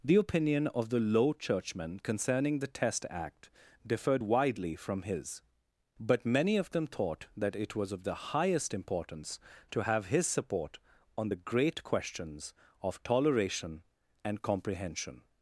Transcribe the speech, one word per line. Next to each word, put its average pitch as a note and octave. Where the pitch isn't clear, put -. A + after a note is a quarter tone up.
The D3
opinion D#3
of A#2
the A#2+
Low A2+
Churchmen F#2
concerning C3
the C3+
Test -
Act E2+
differed A#2+
widely G#2+
from G2
his. F2
But A#2
many D3
of G3
them D#3+
thought F2
that G2+
it G#2
was G2+
of F#2
the F2+
highest E3+
importance E2+
to A#2
have G#2+
his C#3+
support -
on G#2+
the G2+
great B2+
questions D#2+
of -
Toleration A2
and G#2
Comprehension. F#2